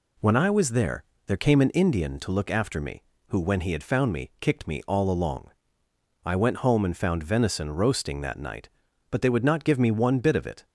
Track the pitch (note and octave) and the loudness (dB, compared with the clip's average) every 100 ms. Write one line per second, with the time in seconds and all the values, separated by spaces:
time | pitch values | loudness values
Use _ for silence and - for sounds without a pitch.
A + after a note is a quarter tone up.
0 | _ _ G#2 A#2 F#3+ G#3 D3 A#2 F2+ A#1+ | _ _ 2 4 4 2 2 0 -2 -4
1 | _ _ - G2 D3 C#3+ C3+ - F#3 A2 | _ _ -4 0 4 4 4 2 2 0
2 | D2 C2+ - F#2+ - G2+ G#2+ D#2+ C#2+ - | -2 -6 -4 -4 0 -2 -2 -6 -6 -10
3 | _ _ _ G2+ E2+ G2 E2+ D#2 - C3 | _ _ _ -2 0 0 0 -4 -2 0
4 | C3+ D2 B1+ _ - - - D2 - G2 | 0 -2 -8 _ -2 -2 -6 -8 -2 0
5 | G2 F2 E2+ C2 - _ _ _ _ _ | 0 0 -2 -4 -12 _ _ _ _ _
6 | _ _ F2 F#2 A#2 F#2 B2+ A2+ F#2+ E2+ | _ _ -4 0 0 0 2 2 0 -2
7 | F#2 E2 D2+ A2 A2 - D2+ D2+ A#2 C3 | -2 -2 -2 0 0 -2 -6 0 0 0
8 | - C#2+ C#2 G#1 C2+ A1 - _ _ _ | -6 -6 -8 -8 -10 -12 -16 _ _ _
9 | _ A#2+ C3 A#2+ B2+ D#3+ - C3+ A#2 G#2+ | _ -2 0 2 2 2 0 2 2 2
10 | B2 C3 D#3 G2+ - - _ | 2 2 2 0 -4 -16 _